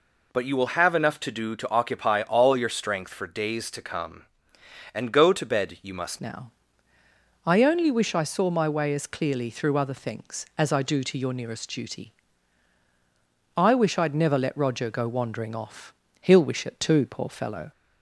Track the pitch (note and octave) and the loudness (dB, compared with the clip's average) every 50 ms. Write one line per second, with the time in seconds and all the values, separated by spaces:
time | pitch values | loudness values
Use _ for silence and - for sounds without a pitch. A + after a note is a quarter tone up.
0 | _ _ _ _ _ _ _ B2 B2 C3+ C#3 B2+ B2+ B2 - E3+ F3 F3+ E3+ E3 | _ _ _ _ _ _ _ -4 -2 -2 0 0 0 0 2 2 2 4 4 4
1 | D3 D3 D3 - - C#3 G#2+ A2+ A2+ A2 A2 - - - - A#2+ A#2+ - B2 - | 2 2 0 -2 -10 -8 -6 -4 -6 -6 -6 -6 -6 0 0 0 0 0 -6 -2
2 | - A#2 G#2+ G#2 A2 - A2 A#2 B2 C3+ C3+ B2+ A#2 A2+ - - - - G2+ F#2+ | 0 0 0 0 -2 0 4 6 6 6 6 2 0 -4 -4 -6 -4 -4 -6 -6
3 | F#2 - - - G2 F2 D#2+ A2 G#2+ G#2+ A2+ A2+ A2 - - - - - - F2 | -6 -12 -10 -12 -12 -10 -6 -6 -4 -4 -4 -6 -8 -10 -12 -14 -12 -8 -8 -8
4 | E2 E2+ E2 E2 - _ _ _ _ _ _ _ - - - - - - - G#2+ | -8 -8 -14 -20 -20 _ _ _ _ _ _ _ -20 -20 -20 -20 -20 -10 -8 -6
5 | B2 A#2 A2 C#3+ D#3 F3+ F#3+ - D3 A2+ A#2+ G#2 G2 F2 F2 - - F#2+ F#2 F2+ | -6 2 6 6 6 6 6 0 -2 -2 0 0 0 -2 -8 -16 -14 -12 -8 -8
6 | E2+ - - - - A2+ - - B2+ A2+ _ _ _ _ _ _ _ _ _ _ | -8 -8 -8 -10 -10 -10 -10 -12 -16 -18 _ _ _ _ _ _ _ _ _ _
7 | _ _ _ _ _ _ _ _ _ E3 F3 G#3 B3 C#4+ E4+ F4 E4+ D#4 B3 A#3 | _ _ _ _ _ _ _ _ _ 2 4 4 4 4 4 2 2 2 2 2
8 | G#3 - - F3 D#3 - - - F#3+ F3+ F3 E3 D#3 D#3 D3 D3+ D3 D3 C#3+ C#3+ | 0 2 0 -2 -2 -2 -2 0 0 0 2 0 0 0 0 0 0 0 -2 -4
9 | - - - - E3 D3 C3+ B2 A#2+ A#2 - - - D3+ C#3 D3 C#3 C3 C3 - | -4 -8 -6 -4 -2 -2 -2 -2 -4 -8 -6 -2 0 2 2 2 0 -2 -6 -8
10 | - B2 G#2+ - - _ - - - _ _ - D#3 C#3+ D#3 C#3 C3+ - D3+ C#3 | -8 -10 -10 -10 -14 _ -14 -14 -14 _ _ -2 0 2 2 0 0 0 -2 -2
11 | C3 - - C#3 B2+ C3 B2+ B2+ A#2+ A2+ A2+ - - - - B2+ A#2 A2+ - - | -2 -4 -6 -4 -4 -4 -4 -6 -8 -8 -10 -10 -10 -10 -10 -10 -8 -10 -10 -14
12 | - A2 _ _ _ _ _ _ _ _ _ _ _ _ _ _ _ _ _ _ | -14 -18 _ _ _ _ _ _ _ _ _ _ _ _ _ _ _ _ _ _
13 | _ _ _ _ _ _ _ _ _ _ _ F3 F3 G#3+ B3+ B3+ A3+ F3 - - | _ _ _ _ _ _ _ _ _ _ _ 2 4 4 6 4 2 2 2 0
14 | E3+ D3+ C#3 D3+ E3 D#3 C#3+ C3+ B2+ C3 - C#3+ D3 C3 A#2+ - B2+ A2+ - B2+ | -2 0 2 2 2 4 4 2 0 -2 -2 0 -2 -2 0 -2 -4 -4 -2 -2
15 | A#2+ A#2 A#2+ B2+ B2 A#2 G#2+ A2+ A2+ A2 A2+ A2+ A2 - - - - - _ _ | -4 -2 -2 -4 -4 -4 -4 -8 -8 -6 -6 -8 -10 -10 -14 -20 -20 -20 _ _
16 | _ _ _ _ - - F#3 F#3+ D3 B2 A#2 - - - - _ - - D#3+ D3+ | _ _ _ _ 6 8 8 8 8 4 -2 -6 -6 -8 -8 _ 2 4 4 4
17 | A#2+ - - - - - - - A#2+ A2+ G#2+ F2 D2+ D#3+ _ _ _ _ _ _ | 4 0 -4 -8 -8 -8 -6 -8 -8 -8 -6 -10 -12 -14 _ _ _ _ _ _